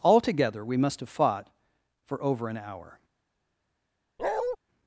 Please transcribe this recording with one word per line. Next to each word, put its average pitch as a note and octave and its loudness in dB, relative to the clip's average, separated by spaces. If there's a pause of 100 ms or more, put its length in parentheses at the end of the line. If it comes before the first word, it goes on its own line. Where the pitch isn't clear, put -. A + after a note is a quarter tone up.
Altogether C#3+ 4
we B2+ -2
must C#3 0
have B2 -12
fought G#2+ 0 (560)
for - -8
over A#2+ -2
an A2 -6
hour. G2 -14 (1900)